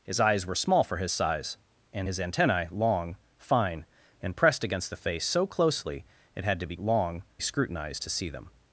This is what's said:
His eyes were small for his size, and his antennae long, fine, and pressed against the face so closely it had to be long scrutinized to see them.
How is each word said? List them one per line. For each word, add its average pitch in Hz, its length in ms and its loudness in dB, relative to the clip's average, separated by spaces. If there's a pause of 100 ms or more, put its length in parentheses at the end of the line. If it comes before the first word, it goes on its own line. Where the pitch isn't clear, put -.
His 98 160 -4
eyes 107 260 4
were 92 100 -4
small 185 280 4
for - 140 -2
his 90 140 -2
size, 80 460 -2 (360)
and 95 160 -2
his 92 140 -4
antennae 90 500 2
long, 92 460 0 (200)
fine, 90 480 0 (380)
and 92 140 -4
pressed - 280 4
against 92 260 -2
the 98 60 -8
face 87 280 -4
so 180 220 0
closely 139 580 0 (300)
it 92 100 -6
had 95 160 2
to 87 60 -4
be 85 100 -8
long 95 460 0 (160)
scrutinized 78 640 -4
to - 60 -10
see 87 200 -4
them. 64 200 -12 (240)